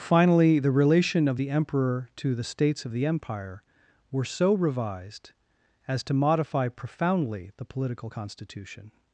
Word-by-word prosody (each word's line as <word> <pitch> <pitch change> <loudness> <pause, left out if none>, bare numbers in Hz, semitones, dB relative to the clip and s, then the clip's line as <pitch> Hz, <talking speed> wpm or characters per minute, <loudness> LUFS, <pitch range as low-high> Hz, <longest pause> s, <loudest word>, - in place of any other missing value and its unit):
Finally, 170 -2 +6
the 140 0 +1
relation 155 +3 +4
of 130 -3 -1
the 135 +2 -4
Emperor 135 -4 -1
to 135 -1 -3
the 120 0 -5
States 150 +4 -1
of 120 - -9
the 120 +4 -3
Empire 105 - -5 0.5
were 135 -1 -2
so 180 - +1
revised 110 - -4 0.6
as 130 -2 -3
to 145 - -4
modify 145 -2 +1
profoundly 125 - -3
the 130 - -11
political 120 -4 -7
constitution. 105 -2 -13
135 Hz, 145 wpm, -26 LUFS, 115-155 Hz, 0.6 s, Finally